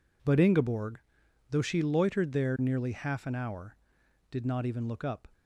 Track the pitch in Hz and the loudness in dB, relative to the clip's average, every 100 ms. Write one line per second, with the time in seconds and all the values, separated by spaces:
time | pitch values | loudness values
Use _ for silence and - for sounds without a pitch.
0 | _ _ 143 143 190 170 120 113 107 113 | _ _ 2 6 6 6 2 -4 -6 -10
1 | _ _ _ _ _ 147 135 175 151 151 | _ _ _ _ _ -2 0 0 2 2
2 | 190 202 165 139 131 127 131 131 123 113 | 2 0 -2 0 0 0 0 0 -2 -4
3 | 143 139 135 123 120 95 95 _ _ _ | -6 -6 -4 -6 -6 -8 -12 _ _ _
4 | _ _ _ 131 123 127 123 120 117 113 | _ _ _ -6 -2 -2 -2 -4 -4 -4
5 | 147 107 - _ | -6 -8 -12 _